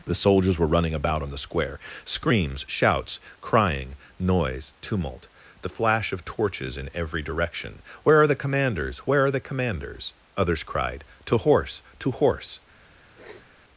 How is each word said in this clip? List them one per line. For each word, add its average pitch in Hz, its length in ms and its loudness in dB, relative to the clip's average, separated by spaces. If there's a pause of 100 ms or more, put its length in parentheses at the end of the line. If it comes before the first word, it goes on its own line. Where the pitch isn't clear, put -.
the 87 100 -2
soldiers 95 440 6
were 82 80 4
running 82 260 2
about 78 300 0
on 71 60 -6
the 69 80 -8
square; 69 400 -2 (280)
screams, 87 640 0
shouts, 78 520 0 (200)
crying, 71 560 0 (220)
noise, 82 640 0
tumult, 80 480 -6 (320)
the 90 80 -6
flash 110 420 0
of 92 140 -8
torches 69 540 -2
in 67 160 -8
every 82 280 -4
direction. 80 600 -6 (220)
Where 151 180 8
are 151 60 6
the 143 80 2
commanders? 127 640 -2
Where 135 260 2
are 139 60 0
the 131 100 -2
commanders? 104 720 -6 (220)
Others 85 280 0
cried, 65 400 -4 (220)
To 120 120 2
horse! 113 440 2 (160)
To 135 140 -4
horse! - 480 0 (1160)